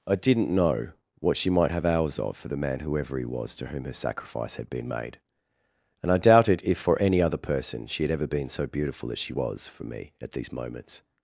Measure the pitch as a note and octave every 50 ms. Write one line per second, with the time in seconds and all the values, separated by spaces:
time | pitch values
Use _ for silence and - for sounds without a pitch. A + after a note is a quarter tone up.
0 | _ - G2+ F#2+ - C3 B2 A2+ F2+ B1+ F2 F#2+ F2 D#2+ B1+ A1+ A1+ - - _
1 | _ _ _ _ - E2+ - - - F#2+ F#2 F2 E2+ - D#2+ E2+ D#2 E2+ E2 E2
2 | D#2+ D2+ - - G1+ G#1 G1+ - - - C#2 C#2+ D2 C#2+ C2 C#2 D2+ D2+ D2 D2
3 | C#2+ B1+ C2+ C2 B1 A#1+ B1 A#1+ A1+ A1 - - B1+ C2 D2 C#2 - C2+ - -
4 | - A#1+ - - - - - A1+ A1+ A1+ - - A#1 _ B1 B1 A#1+ B1 A#1+ A#1
5 | A#1 A#1 - _ _ _ _ _ _ _ _ _ _ _ _ _ _ _ _ _
6 | - F2 F2+ F#2 - A2+ A2+ A#2 A2 G#2+ F#2 - - F#2+ F2 - - F2+ E2+ -
7 | G2 G2 F#2 F2+ F2 E2 E2 D#2 - - D2+ C2+ C2+ - - A#1 A1 - - -
8 | D#2 C#2+ D#2+ D2 D2+ C#2 D2 D2 C#2 B1+ - - D2 C2 - C#2+ D2 C#2 C2 -
9 | - A#1 A#1+ - - - A#1+ C2 B1+ A1+ G1+ G1+ - - - - - A1+ A#1 G#1+
10 | G1+ - _ _ - - - C2 A#1 - B1+ B1 A#1+ B1 A#1+ A#1+ - - - -
11 | _ _ _ _